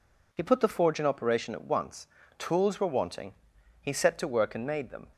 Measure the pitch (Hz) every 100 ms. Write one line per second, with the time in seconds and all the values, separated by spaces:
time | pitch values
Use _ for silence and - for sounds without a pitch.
0 | _ _ _ - 165 254 214 - 170 156
1 | 143 135 117 117 - 107 139 135 67 -
2 | - _ - _ - 175 202 180 190 123
3 | 87 - 98 - _ _ _ _ - 135
4 | 175 - 165 120 104 113 127 151 120 53
5 | -